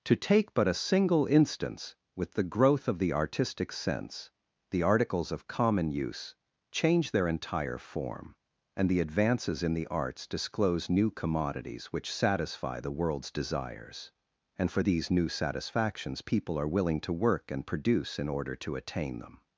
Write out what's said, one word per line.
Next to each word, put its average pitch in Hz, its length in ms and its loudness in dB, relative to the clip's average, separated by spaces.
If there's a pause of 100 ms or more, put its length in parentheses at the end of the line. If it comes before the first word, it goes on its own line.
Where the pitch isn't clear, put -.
To 240 100 6
take 208 400 2
but 104 120 4
a 90 60 4
single 180 540 4
instance, 127 680 2 (200)
with 90 180 -4
the 104 100 0
growth 131 440 4
of 104 100 -2
the 85 160 2
artistic - 580 -2
sense - 600 -6 (400)
the 87 120 2
articles 95 480 2
of 78 160 -8
common 104 440 2
use 69 440 -6 (360)
change 165 400 2
their 92 160 2
entire 78 500 -2
form; - 560 -8 (420)
and 95 140 2
the 90 100 4
advances 85 600 0
in 82 140 0
the 82 120 -2
arts 69 380 -4
disclose 87 640 -2
new 101 220 4
commodities 71 840 -4
which - 180 -6
satisfy 80 680 0
the 71 120 -6
world's 76 380 -2
desires, 65 840 -6 (460)
and 92 140 0
for 98 100 0
these 85 320 2
new 87 160 4
satisfactions 73 960 -4
people - 360 -2
are 73 100 -2
willing 82 340 0
to - 100 -6
work 90 400 0
and 69 160 -6
produce 85 500 0
in 73 120 -4
order 69 260 -4
to 69 220 -8
attain 65 420 -6
them. - 220 -18 (160)